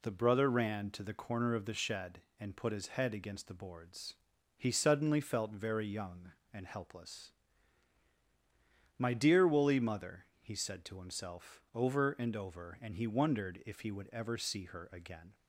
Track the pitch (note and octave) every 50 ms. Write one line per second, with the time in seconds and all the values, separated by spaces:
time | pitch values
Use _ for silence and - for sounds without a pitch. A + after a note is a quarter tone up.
0 | - A#2 G2 F2+ A#2 A#2+ B2 C3 C#3 C#3 A#2+ A#2+ A#2 G#2+ G#2+ G#2 G2+ G2+ - -
1 | G2+ G2+ G#2 - - - A#2+ A#2 A#2+ A#2+ A#2 A2+ G2 A#2 G#2+ - - - A2 G2
2 | F#2 F2 F2 F2+ _ _ _ _ G#2+ G2+ F#2 - - A#2 G#2+ G2+ F#2 - - -
3 | C3 B2 G#2+ G2+ F#2 G#2 G2+ G2 - - F#2 F2 G2+ F#2 F2 E2 E2+ F2 - -
4 | - - - _ _ _ _ _ _ _ _ _ - B2+ A#2 - - D3+ D3+ C#3+
5 | D3+ D3+ D3+ D3+ C#3+ - - A#2 A2 G#2+ G#2+ G2 G#2+ A2 A2 A2 G#2+ G#2 G2+ G#2+
6 | G2+ F#2 F2 F2+ F2+ F#2 - _ _ _ - G#2 F#2 - - G#2 F2 _ - F2
7 | E2 - - - - - _ _ _ _ _ _ _ _ _ _ _ _ _ _
8 | _ _ _ _ _ _ _ _ _ _ _ _ _ _ _ _ _ _ _ -
9 | C3 B2 B2 A2 B2 D3+ E3+ F#3 F#3+ F3 D3 D3 C#3+ C#3+ C#3 C3+ A#2 A2+ G#2+ G2
10 | F#2 F#2 F#2 F2+ - _ _ _ _ - G#2+ - - - G2 F2 F2 - G2 F#2+
11 | F2+ F2 - - - F2+ F2 F2 - - - - _ _ - A#2 B2 B2+ C3 C#3+
12 | C#3 C#3 - - B2 A#2 A2 G#2+ G2 F#2 E2+ F2 F2 E2+ E2+ - A#2+ G#2+ E2+ F2+
13 | A#2 A2+ G#2 B2+ D3 D#3+ C#3 A2 G2 F#2 F2 - - A2+ G2+ - - A2 G2+ G2+
14 | G2 - - A2+ A2 A2+ A#2 A2 - - - G2+ F#2 E2+ - F2 E2+ - - F2+
15 | E2+ - F2+ D#2+ E2 F#2 G#2 _ _